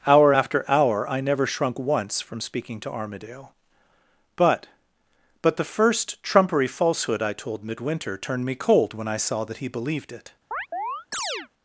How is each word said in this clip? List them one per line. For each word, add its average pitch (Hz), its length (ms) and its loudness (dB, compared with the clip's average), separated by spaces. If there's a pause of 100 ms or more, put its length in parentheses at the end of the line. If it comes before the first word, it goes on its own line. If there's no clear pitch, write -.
Hour 147 260 8
after 135 380 2
hour 135 400 2
I 135 120 -4
never 135 240 0
shrunk 127 340 -2
once 127 420 -2
from 117 200 -10
speaking 117 400 -8
to 135 100 -8
Armadale; 110 640 -10 (840)
but 165 320 4 (760)
but 160 140 4
the 160 80 -2
first - 580 0
trumpery 175 460 2
falsehood 156 520 0
I 107 120 0
told 107 320 -8
Midwinter 113 520 -6
turned 127 280 -4
me 131 100 -4
cold 135 400 4
when 110 140 -6
I 107 80 -2
saw 110 260 -2
that 110 140 -6
he 135 100 -8
believed 127 460 -6
it! - 220 -18 (1300)